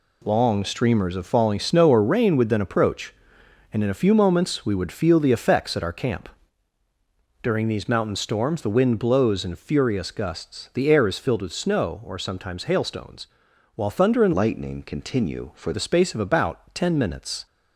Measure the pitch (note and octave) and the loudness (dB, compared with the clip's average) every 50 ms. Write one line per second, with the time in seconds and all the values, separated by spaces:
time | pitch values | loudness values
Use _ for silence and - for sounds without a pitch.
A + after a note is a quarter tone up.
0 | _ _ _ _ - A2 G#2 A2+ B2+ A#2+ G#2 G2+ G2 - - - B2 A#2 A#2 G#2+ | _ _ _ _ -4 -2 0 2 2 2 0 0 -2 -4 -4 0 2 2 4 2
1 | F#2+ F2 F2 F#2+ F2 - - A#2+ A2+ G#2+ G#2 G2 - - - E3 E3+ D#3 B2+ A2 | 2 0 -4 -6 -4 0 2 2 2 2 0 -2 -2 0 4 4 6 6 6 4
2 | G#2 A2+ F3 A#3+ A#3+ G3+ E3 B2+ A#2+ G#2+ A#2 G#2+ G2 - - F3+ D3 F#2+ - - | 4 2 2 2 2 2 4 2 2 2 0 -2 -2 -2 0 0 0 0 0 -4
3 | - - _ _ _ _ _ _ - _ _ _ _ _ - G#2+ G#2 G2+ F#2+ - | -14 -18 _ _ _ _ _ _ -20 _ _ _ _ _ -4 -2 -2 -2 -2 0
4 | - F#3+ A3 G#3+ G#3 G3 F3 F3 F3+ - - - - A2 G#2 F#2 A2 G#2 - - | 2 4 4 4 4 4 4 2 0 -2 -6 -6 -4 -2 -2 -2 -2 -4 -4 0
5 | D#3 E3 E3+ D#3+ D3 C3+ A#2 - - - E3+ A2 - - - - - E2+ - - | 4 4 4 6 6 2 2 2 2 2 2 2 0 -4 -6 -6 -6 -6 -6 -4
6 | - C3 F2+ - - - - _ _ _ _ _ _ _ _ _ _ _ _ _ | -4 -4 -4 -6 -10 -18 -20 _ _ _ _ _ _ _ _ _ _ _ _ _
7 | _ _ _ _ _ _ _ _ - B2 A2 A2 A2 A2+ A2 G#2 - - A#2+ A#2 | _ _ _ _ _ _ _ _ -4 -2 -2 0 0 -2 -2 -4 -2 0 -2 0
8 | A2+ G#2+ G2+ - - - A#2+ G#2 A#2 C#3+ E3+ D#3 - G#2+ G2+ B2 C3 B2+ A#2 G2+ | 0 -2 -6 -6 -4 -4 -2 -2 -2 -2 -4 -4 -4 0 2 2 2 2 0 0
9 | - A#2 B2 C3+ C3 A2+ G2+ F#2 - F2+ E2+ - _ - D#3 C#3+ C3+ A#2+ G#2 F#2+ | 0 2 2 2 2 2 0 -2 -4 -8 -10 -10 _ -2 0 2 2 0 0 -2
10 | E2+ - - - G#2 F2+ D#2 - - _ - - - - _ A#2+ C3+ D3+ D3+ D3+ | -6 -8 -8 -6 -6 -6 -6 -10 -14 _ -18 -20 -20 -10 _ -2 2 4 4 4
11 | A#2+ F#2+ F2+ - - C3+ A#2 A2+ G2+ F#2 - - - G3 G#3 F#3+ A#2+ E2+ D#2+ G2 | 4 2 0 -2 -2 -2 -2 0 -2 -8 -8 -4 -2 -2 0 0 -2 -4 -6 -10
12 | A2+ - F#2+ F#2 - - F#2+ F#2 - G2 F2 F2+ - - F3+ F3+ A#2+ - - F2+ | -12 -12 -10 -8 -8 -8 -8 -8 -8 -10 -10 -8 -4 -2 -2 -2 -2 -4 -8 -10
13 | - - - - - _ _ _ _ _ _ _ _ _ _ - G#2 G#2 - - | -14 -14 -18 -20 -20 _ _ _ _ _ _ _ _ _ _ -4 -4 -4 2 2
14 | F3+ G#3+ A#3 C4 A3 F#3+ D#3+ F2+ G#2+ A2+ - - C#2+ C2+ C#2 C#2 - - - D2 | 2 4 4 4 4 4 4 2 2 0 0 -4 -8 -8 -8 -10 -10 -8 -10 -10
15 | - - - C3+ A2 D#2 B1+ B1 A#1+ - _ - - - D#2+ - - - - F3 | -8 -4 -2 0 0 0 -4 -6 -10 -12 _ -8 -6 -6 -4 -4 -4 0 2 2
16 | F#3 - - A2 G#2 F#2+ C3 C3 A2+ E2+ - _ _ _ _ - E3+ F3+ E3+ D3 | 2 2 0 -4 -2 0 0 0 0 -2 -4 _ _ _ _ -4 -2 0 2 0
17 | A#2+ F2 C#2+ C2+ _ - - - - _ _ _ _ _ _ | 0 -2 -4 -8 _ -10 -12 -12 -12 _ _ _ _ _ _